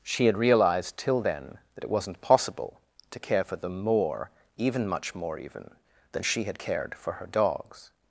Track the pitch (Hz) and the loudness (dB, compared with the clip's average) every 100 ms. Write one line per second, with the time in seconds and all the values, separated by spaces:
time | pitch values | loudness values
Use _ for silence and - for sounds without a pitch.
0 | - - 117 101 120 117 92 87 87 - | -6 4 4 6 6 6 6 4 -2 -6
1 | - 127 104 76 67 - _ - - 104 | 0 2 0 -2 -10 -16 _ -12 -2 -2
2 | 101 90 - 131 - - 58 - _ - | -2 -10 4 4 4 -6 -10 -12 _ -20
3 | _ - - 101 95 90 90 92 107 110 | _ -16 0 0 0 -6 -6 -4 0 2
4 | 82 53 - _ _ - 127 123 104 85 | 0 -4 -10 _ _ -4 -2 0 -2 -2
5 | - 92 85 78 69 - - - _ _ | -4 -6 -6 -6 -10 -14 -16 -20 _ _
6 | _ - - 120 101 95 - 85 65 - | _ -4 -2 -2 -4 -6 -4 -4 -4 -8
7 | - - 90 107 101 71 - - - _ | -8 -8 -2 2 2 0 -8 -18 -20 _
8 | _ | _